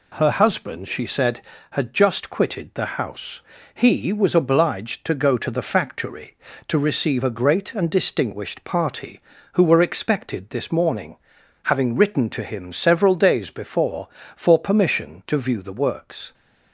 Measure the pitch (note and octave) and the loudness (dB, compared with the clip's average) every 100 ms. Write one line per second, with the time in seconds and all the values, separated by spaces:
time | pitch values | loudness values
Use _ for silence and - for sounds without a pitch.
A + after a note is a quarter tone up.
0 | _ - D#3 - G#3+ - G2+ E2 F#2+ - | _ 0 0 4 0 0 -10 -12 -8 -6
1 | A#2 - B2 A#2 - - _ - B2+ - | -4 0 0 0 -16 -20 _ -4 -4 2
2 | G3+ - - - E3 - D2+ - G#2+ - | 2 2 -10 -2 -2 -2 -8 -6 -6 -4
3 | F#2+ - - - _ - - - B3 C3+ | -8 -8 -14 -16 _ -20 -20 2 2 2
4 | B2 G#3 F#3 E3 C3 C3+ E3 G2 A2+ - | -2 0 2 2 4 2 2 0 -8 -8
5 | - D3 C#3 B2 - A#2 - F#3+ C#3 - | -4 0 2 2 -2 -4 0 0 0 -8
6 | - D#2 - _ - - - D#3 D3 - | -8 -10 -16 _ -20 -20 -2 0 0 0
7 | D#3+ B2+ B2+ A2+ C3 F#3 G3 A3 E3 F#3 | 0 0 0 2 2 2 -2 -4 0 0
8 | - - A#2+ G2 G2+ - - F3+ D#3 - | -2 -2 -2 -4 -10 -10 -4 -2 -2 -6
9 | - - _ - _ - E3+ E3 F3 - | -14 -16 _ -20 _ 2 6 6 4 0
10 | - G3+ - G2 G2 A#2+ - D#3+ E3+ A2 | -2 -2 -2 -10 -6 -8 -2 0 0 -2
11 | D#2+ - _ _ _ _ - C#3 B2+ A#2+ | -8 -18 _ _ _ _ -2 0 2 2
12 | G3+ - A2+ - G#2+ G#2 F2+ - F3 E3+ | 2 2 -2 -4 -8 -8 -8 0 2 4
13 | G3 F3 F#3+ C3 G2 - G#2 F3 C3+ E2 | 4 4 4 2 -4 -12 -6 -2 -2 -4
14 | G2+ - - - - E3 F3 G#3+ F3 - | -10 -18 -20 -2 4 4 4 2 2 0
15 | D2 E2 - D3 B2+ A2 F#2+ G#2 C#3 - | -6 -16 -4 -2 0 -4 -4 -2 -2 -2
16 | _ - - _ _ _ _ | _ -18 -18 _ _ _ _